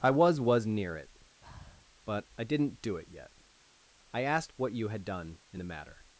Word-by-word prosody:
"I 130 - +9
was 160 +2 +7
was 120 -2 +5
near 100 -7 -1
it, 70 - -14 0.9
but 105 -1 -4
I 115 - -2
didn't 145 +3 0
do - - -3
it - - -13
yet. - - -17 0.8
I 120 +3 0
asked 160 +3 +2
what 130 0 -1
you 110 -3 -2
had 105 -4 -7
done 85 -5 -7
in 90 - -8
the 90 - -7
matter. 80 -4 -12
110 Hz, 195 wpm, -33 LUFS, 90-130 Hz, 0.9 s, I